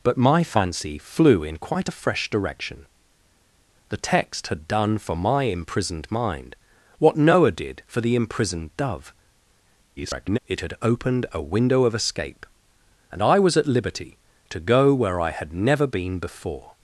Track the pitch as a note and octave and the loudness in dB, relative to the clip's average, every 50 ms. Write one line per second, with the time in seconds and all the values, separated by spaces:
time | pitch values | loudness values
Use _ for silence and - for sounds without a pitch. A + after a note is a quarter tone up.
0 | _ B2 B2 C3 B2 C3 D3+ E3+ E3 - - A2 F#2+ F2+ E2+ - - D2+ D2 D2 | _ 0 2 4 4 6 6 4 2 2 2 2 2 2 -2 -6 -8 -8 -10 -10
1 | - - - - D#3+ D3+ A#2 E2+ D2+ D2+ D#2+ - - - D#3 F#3 F#3 - - - | -12 -8 0 4 6 6 6 6 2 -4 -8 -10 -8 -6 -4 -4 -4 -6 -8 -4
2 | - B2 G#2 - - - - G#2+ F#2+ D#2+ D2 - - - C2 C2 - _ _ _ | -4 -4 -4 -4 -6 -2 -2 -2 -2 -2 -6 -8 -12 -12 -12 -16 -20 _ _ _
3 | _ _ _ _ _ _ _ _ _ _ _ _ _ _ _ _ _ _ G#2 - | _ _ _ _ _ _ _ _ _ _ _ _ _ _ _ _ _ _ -8 -8
4 | - - - F3 - _ - - - - - D#2 D#2 - G#2+ G#2+ G#2+ G#2 G#2+ G#2 | -2 0 0 0 0 _ -12 -14 -8 -6 -8 -8 -4 -4 -2 0 0 0 0 -2
5 | - - - E2+ F2+ G#2+ C3+ C#3 C#3 A#2 F#2 F2 E2+ - - A2 F#2 - F2+ D#2 | -4 -6 -4 -2 0 0 0 2 0 -2 -2 -4 -8 -4 -4 -4 -4 -4 -6 -8
6 | D2+ - G#2+ A2+ B2 G#2+ E2+ C2+ B1+ B1+ - _ _ _ _ _ _ _ _ _ | -8 -6 -4 -4 -2 -4 -4 -6 -10 -16 -20 _ _ _ _ _ _ _ _ _
7 | D#3 D#3 - D#3 D3 D#3+ F3 F#3 D#3+ A#2 E2+ - - C2+ C2+ - - _ - A#2+ | 4 4 4 6 4 6 6 6 6 4 2 -2 -10 -10 -10 -14 -18 _ -6 -2
8 | A#2 A#2+ A#2+ A#2+ A#2 G#2+ - - A2+ F2 F2 E2 D#2+ D2+ _ - C#3+ C3 F#2 C#2 | 0 0 0 0 0 -2 -2 -4 -4 -4 -4 -8 -10 -10 _ -6 -6 -4 -6 -8
9 | C2+ - _ _ _ _ _ _ _ _ _ _ _ _ _ _ _ _ _ - | -10 -18 _ _ _ _ _ _ _ _ _ _ _ _ _ _ _ _ _ -14
10 | - - - B1+ - - G2+ - _ - F#2 - F#2+ D#2 - _ - A#2 A#2+ - | -8 -8 -8 -8 -4 -4 -4 -4 _ -4 -6 -6 -6 -10 -8 _ -2 -2 -2 0
11 | - C3 B2+ B2 A#2 - - E2+ D2+ D2 F2+ A2 B2 B2+ C3 C3 B2+ A#2 G#2+ A2 | 0 -2 -2 -2 -4 -4 -6 -8 -6 -2 0 2 2 4 4 4 2 2 0 -2
12 | - - - - D2+ C#2+ - _ - _ _ _ _ _ _ _ _ _ _ _ | -6 -4 -6 -6 -8 -8 -10 _ -20 _ _ _ _ _ _ _ _ _ _ _
13 | _ _ - F2 G#2 B2 E3+ G3+ G3 F3+ D3+ D#3+ - D3 A#2+ B2 F2+ E2 - - | _ _ -4 0 2 4 4 6 4 4 4 2 2 2 0 0 0 -2 -8 -8
14 | C#2+ - - _ _ _ _ _ _ _ - F2+ D#2+ F#2+ A#2 C3 C#3 C#3 C#3+ C3 | -14 -14 -18 _ _ _ _ _ _ _ -12 -8 0 2 4 6 6 4 4 4
15 | A2+ F#2+ F2+ F2 E2+ D#2+ D#2 - - D2+ E2 F2 G2+ C3 D3 C#3+ D3 C3 A#2 F#2+ | 0 0 0 0 -2 -2 -4 -6 -10 -8 -4 -2 2 2 2 2 0 -2 -2 -4
16 | F2+ F#2 F#2 F2+ - F2 - - - F#2 D2+ C2 A#1 - - _ | -4 -4 -6 -6 -8 -10 -12 -10 -10 -8 -8 -8 -12 -20 -20 _